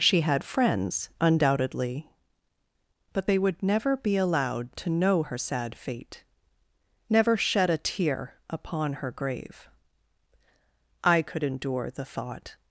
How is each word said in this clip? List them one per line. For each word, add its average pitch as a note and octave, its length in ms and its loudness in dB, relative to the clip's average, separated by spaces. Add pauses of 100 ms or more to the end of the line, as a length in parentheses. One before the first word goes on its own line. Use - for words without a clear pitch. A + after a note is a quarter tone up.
She F3 200 4
had D3 220 2
friends, A2 680 0 (100)
undoubtedly, C#3 880 2 (1040)
but F#3+ 140 0
they G3 120 4
would F#3+ 240 0
never A3 360 2
be G#3 180 0
allowed C3+ 640 0
to - 120 -4
know F3 340 4
her B2+ 140 -6
sad A#2+ 380 -4
fate, - 480 -10 (840)
never A3 260 4
shed F#3 340 2
a D#3+ 60 4
tear - 600 -2 (120)
upon D#3 460 -4
her C3+ 160 -6
grave! - 600 -8 (1300)
I E3+ 200 4
could D3+ 200 -4
endure C3 460 -2
the C3 160 -10
thought. B2 520 -10 (140)